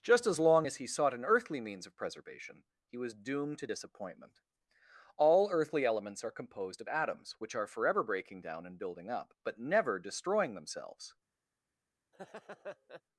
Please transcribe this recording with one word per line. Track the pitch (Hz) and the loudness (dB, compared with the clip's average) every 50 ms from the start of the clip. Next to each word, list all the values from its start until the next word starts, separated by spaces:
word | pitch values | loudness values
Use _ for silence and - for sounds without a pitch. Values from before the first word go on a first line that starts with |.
Just | - - 240 240 240 | 6 6 6 6 6
as | 226 170 147 | 2 2 6
long | 160 160 160 160 156 | 8 8 8 8 6
as | 135 - | 2 -4
he | - 131 | -6 -8
sought | 117 - - 147 139 | -6 0 2 2 2
an | 123 120 123 | 2 0 2
earthly | 190 220 240 226 - 165 131 | 4 4 2 2 -2 -6 -6
means | 113 107 101 92 87 | -6 -6 -8 -10 -12
of | 95 _ | -16 _
preservation, | - 107 85 - 80 - - 64 - - - - - _ _ _ _ _ | -6 -6 -6 -6 -8 -16 -18 -16 -16 -16 -16 -18 -20 _ _ _ _ _
he | _ - | _ -8
was | 123 123 120 | -8 -8 -8
doomed | 110 107 101 131 139 143 143 147 147 143 | -8 -10 -8 -6 -4 -4 -4 -4 -6 -8
to | 143 | -6
disappointment. | 113 104 - - - _ - 104 90 - - - - _ _ _ _ _ _ _ _ _ _ _ _ - - - - _ | -6 -6 -6 -6 -14 _ -10 -10 -10 -10 -14 -20 -20 _ _ _ _ _ _ _ _ _ _ _ _ -20 -20 -20 -20 _
All | - 151 156 165 190 202 202 | 4 6 8 8 6 6 4
earthly | 185 160 151 147 - 151 131 | 2 0 0 2 0 2 4
elements | 117 113 107 101 104 101 - | 4 2 2 -2 -6 -10 -8
are | - 110 | -8 -8
composed | - - 131 - - 107 95 95 92 - | -8 -8 -14 -12 -6 -6 -6 -6 -6 -10
of | 113 104 | -6 -2
atoms | 127 156 156 117 87 - - - - _ | 0 0 0 0 -2 -6 -10 -18 -12 _
which | 110 - - | -10 -6 -4
are | 117 104 | -4 -4
forever | 101 - 113 113 151 196 202 | -4 -2 2 2 2 4 2
breaking | 151 110 101 92 92 - 101 92 | 0 0 -2 -2 -2 -8 -14 -12
down | 87 85 80 80 87 | -8 -8 -8 -8 -10
and | 90 90 | -12 -10
building | 90 101 92 85 85 87 104 | -8 -8 -8 -8 -8 -8 -6
up, | 123 101 - _ _ _ _ | -6 -6 -6 _ _ _ _
but | 113 - 107 | -6 -6 -4
never | 117 143 185 220 196 127 101 92 | -2 2 2 2 4 2 -2 -2
destroying | 87 101 - - - 175 202 214 190 135 101 | -4 -8 -10 -6 -2 0 2 2 2 0 -4
themselves. | 87 76 - - - - - - _ - - - _ _ _ _ _ _ _ _ _ _ _ _ _ _ _ _ _ _ _ _ - 190 - - 220 _ - 202 _ _ 202 180 _ _ _ 143 170 _ _ _ | -10 -12 -12 -10 -10 -12 -12 -14 _ -20 -20 -20 _ _ _ _ _ _ _ _ _ _ _ _ _ _ _ _ _ _ _ _ -18 -18 -16 -16 -18 _ -16 -18 _ _ -14 -14 _ _ _ -20 -20 _ _ _